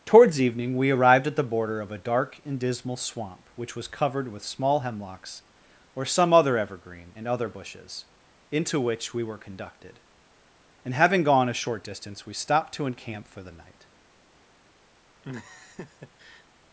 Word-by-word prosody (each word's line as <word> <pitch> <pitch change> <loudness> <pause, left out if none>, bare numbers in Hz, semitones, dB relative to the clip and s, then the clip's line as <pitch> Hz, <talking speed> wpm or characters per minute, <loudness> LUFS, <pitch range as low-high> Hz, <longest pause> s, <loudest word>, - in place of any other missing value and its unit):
Towards 220 - +9
evening 125 0 -1
we 135 +1 +2
arrived 130 +1 +6
at 150 - -4
the 150 - +1
border 115 -3 -3
of 105 -1 -10
a 105 - -9
dark 120 +7 -2
and 140 -3 -7
dismal 125 0 -4
swamp, 115 -6 -8
which 120 0 -10
was 120 - -9
covered 140 -3 -3
with 105 -2 -15
small 140 +6 -1
hemlocks, 105 -7 -11 0.5
or 135 +1 -6
some 175 +4 +3
other 140 -8 +6
evergreen, 90 -3 -9
and 110 +2 -12
other 120 -2 -3
bushes, 95 -2 -14 0.5
into 155 +1 -1
which 115 -3 -3
we 120 -1 -4
were 110 -2 -10
conducted; 95 -2 -17 0.9
and 125 - -6
having 175 +6 +5
gone 135 -4 +4
a - - -3
short 115 -4 -5
distance 100 +1 -13
we 105 - -13
stopped 150 +9 0
to 150 - -5
encamp 120 -4 -9
for 100 - -18
the 90 -1 -18
night. 85 -2 -25
120 Hz, 160 wpm, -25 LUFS, 105-135 Hz, 0.9 s, Towards